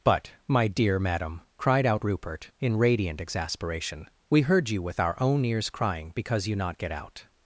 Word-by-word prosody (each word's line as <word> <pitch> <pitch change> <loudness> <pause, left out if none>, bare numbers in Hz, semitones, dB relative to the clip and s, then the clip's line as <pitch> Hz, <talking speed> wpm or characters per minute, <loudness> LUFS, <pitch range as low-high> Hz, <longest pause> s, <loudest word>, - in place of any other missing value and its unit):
"But, - - +3 0.2
my 125 -5 +4
dear 100 -1 +2
madam," 85 -3 -3 0.2
cried 135 0 +4
out 105 -4 +2
Rupert, 90 -6 -5
in 120 -5 +1
radiant 110 -9 +2
exasperation, 85 -1 -5 0.2
"we 150 0 +7
heard 165 -2 +3
you 105 -4 -1
with 90 0 -7
our 85 0 +1
own 135 +1 +3
ears 110 -2 0
crying 85 -8 -3
because 110 -5 -2
you 110 - -1
not 90 -4 -3
get - - -6
out." - - -10
105 Hz, 185 wpm, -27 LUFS, 85-120 Hz, 0.2 s, we